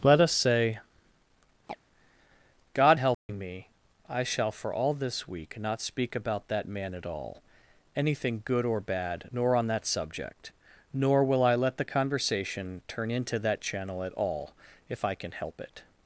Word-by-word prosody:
Let 145 +2 +10
us 170 -2 +7
say, 115 -3 +4 2.0
God 160 0 +9
helping 125 -7 0
me, 95 -1 -10 0.4
I 125 +1 -1
shall 110 -3 +1
for - - -6
all 140 +4 +1
this 135 -4 -4
week 85 +2 -10
not 110 +1 -3
speak 125 -1 -3
about 110 -3 -3
that 105 -1 -2
man 95 -1 -6
at 90 - -10
all, - - -8 0.5
anything 145 -6 0
good 120 +1 +1
or 115 -3 +1
bad, 90 -3 -4
nor 125 0 +3
on 120 -1 +3
that 110 -1 -1
subject, - - -4 0.4
nor 135 +1 +5
will 135 -1 +3
I 120 -1 +6
let 130 +1 +1
the 145 - 0
conversation 100 -10 -1
turn 115 -1 -4
into 120 -1 -1
that 105 -1 0
channel 95 -2 -4
at 95 - -5
all - - -3 0.3
if - - -8
I - - 0
can - - -10
help - - -8
it. - - -13
120 Hz, 165 wpm, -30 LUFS, 100-130 Hz, 2.0 s, Let